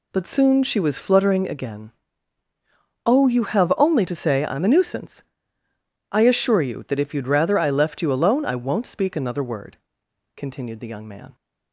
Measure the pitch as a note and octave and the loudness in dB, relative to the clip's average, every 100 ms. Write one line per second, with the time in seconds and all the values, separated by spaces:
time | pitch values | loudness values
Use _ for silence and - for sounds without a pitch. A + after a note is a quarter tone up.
0 | _ F#3+ F3+ - C4+ C4+ C4 G#3+ D#3+ C#3 | _ -6 -2 2 4 4 2 0 0 -2
1 | - F#3+ G3 F#3+ F#3+ C#3+ B2 G#2+ A2 _ | 2 2 4 0 -2 -6 -8 -10 -16 _
2 | _ _ _ _ _ _ _ _ _ _ | _ _ _ _ _ _ _ _ _ _
3 | - C4 C4+ A#3+ G#3 G#3+ E3+ - D#4+ D4+ | 2 2 4 0 0 2 2 4 4 2
4 | F#3 F3 D#3+ C3+ D3 C#3 F#3 D#4 F4 A3 | 0 -2 0 0 -2 -2 2 2 2 -6
5 | F3+ - _ _ _ _ _ _ _ _ | -12 -20 _ _ _ _ _ _ _ _
6 | _ G#3 A#3 A#3+ - G#3 C3 A2 - C#3 | _ 2 4 2 2 0 0 -6 -4 -4
7 | C#3+ D3 B2+ C#3+ E3+ G3+ D#3 C#3 D#3 - | -2 -4 0 0 2 0 0 2 0 0
8 | D#3 C3 E3+ C#4 D4 B2+ B2 E3+ B3 - | -2 2 2 2 -2 -4 -2 -4 -4 -4
9 | F#3+ E3 B2+ B2 B2+ G#2+ - _ _ _ | -4 -2 -4 -4 -6 -6 -10 _ _ _
10 | _ _ _ - C#3 B2+ B2 A2+ A2+ G#2+ | _ _ _ -10 -10 -8 -10 -10 -10 -12
11 | G#2+ G2+ - _ _ _ _ | -12 -14 -16 _ _ _ _